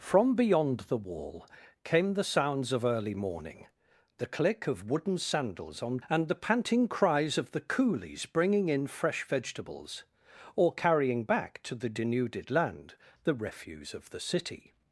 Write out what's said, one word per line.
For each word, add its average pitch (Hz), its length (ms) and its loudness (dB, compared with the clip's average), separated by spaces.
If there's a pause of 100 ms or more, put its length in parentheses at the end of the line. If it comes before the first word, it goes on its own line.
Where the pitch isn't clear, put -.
From 240 340 4
beyond 160 440 4 (100)
the 127 80 0
wall 85 480 -8 (380)
came 190 320 2
the 196 80 0
sounds 139 500 0
of 117 100 0
early 113 300 0
morning 85 540 -6 (500)
the 127 80 -4
click 196 400 -2
of 104 240 -4
wooden 165 300 0
sandals 95 640 -4
on 123 160 -2 (100)
and 160 180 2
the - 140 -2
panting 233 480 2
cries 151 480 2
of 139 140 -4
the 151 100 -4
coolies 104 640 0
bringing 190 420 2
in 143 180 2
fresh - 400 -2
vegetables 85 800 -6 (520)
or 175 180 4
carrying 135 500 2
back - 400 -2
to 131 120 -8
the 117 140 -4
denuded 117 600 -2
land 98 440 -2 (280)
the 160 100 2
refuse 82 600 -8
of - 160 -14
the - 100 -12
city. - 540 -6 (180)